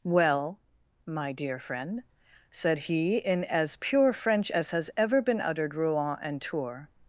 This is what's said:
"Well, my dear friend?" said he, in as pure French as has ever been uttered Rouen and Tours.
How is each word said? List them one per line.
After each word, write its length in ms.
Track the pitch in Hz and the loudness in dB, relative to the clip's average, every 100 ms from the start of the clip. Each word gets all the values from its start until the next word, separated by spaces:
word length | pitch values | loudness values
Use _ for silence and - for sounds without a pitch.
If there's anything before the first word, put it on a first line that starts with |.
"Well, 560 | 180 175 160 143 147 196 _ _ _ _ | 4 4 6 4 0 -8 _ _ _ _
my 260 | - 156 139 | -8 -4 -4
dear 260 | 135 143 127 | -4 -4 -4
friend?" 420 | - 127 143 233 - _ _ - _ | -6 -6 -6 -8 -10 _ _ -20 _
said 300 | - 175 151 | 0 2 0
he, 380 | - 165 165 226 | 0 0 2 0
in 260 | 202 180 | 0 -2
as 320 | 180 165 156 | 0 0 0
pure 380 | - - 277 269 | -2 0 4 4
French 360 | 226 226 214 202 | 2 0 2 2
as 220 | 170 170 | -2 0
has 200 | 170 160 - | -2 -2 0
ever 240 | 214 269 | 2 2
been 220 | 247 226 | 2 0
uttered 320 | 160 160 151 | -2 -2 -4
Rouen 440 | 156 160 151 147 143 | 0 0 0 -2 -4
and 180 | 151 143 | -6 -6
Tours. 460 | - 160 127 123 151 _ | -4 -4 -4 -10 -16 _